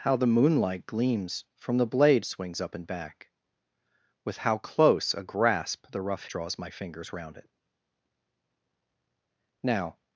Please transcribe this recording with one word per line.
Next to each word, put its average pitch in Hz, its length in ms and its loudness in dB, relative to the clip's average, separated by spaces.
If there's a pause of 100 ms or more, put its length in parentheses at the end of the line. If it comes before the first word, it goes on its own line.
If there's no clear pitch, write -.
How 135 140 0
the 127 100 0
moonlight 117 600 4
gleams 110 580 -2 (100)
from 123 220 -2
the 123 80 4
blade 127 400 4
swings 90 360 -8
up 90 160 -6
and 87 100 -10
back: 82 440 -10 (960)
with - 140 -6
how 110 180 0
close - 560 4
a 98 100 -8
grasp 98 680 0
the 98 100 -6
rough 98 260 -6
draws 85 320 -8
my 87 120 -10
fingers 82 420 -12
round 80 240 -12
it. - 120 -20 (2250)
Now. 101 340 -2 (180)